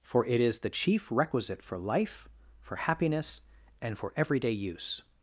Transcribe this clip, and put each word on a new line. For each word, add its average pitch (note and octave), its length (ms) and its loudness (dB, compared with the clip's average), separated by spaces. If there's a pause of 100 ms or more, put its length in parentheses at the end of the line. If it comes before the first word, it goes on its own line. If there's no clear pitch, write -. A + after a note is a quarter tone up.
For A#2+ 240 2
it A#2+ 160 4
is A#2 180 4
the G#2+ 100 -2
chief - 420 0
requisite A#2 500 0
for - 160 -8
life, A2 500 -2 (320)
for - 160 -10
happiness, D#3 680 0 (400)
and A2+ 160 -4
for - 200 -6
everyday C3+ 360 2
use. G2 520 -6 (200)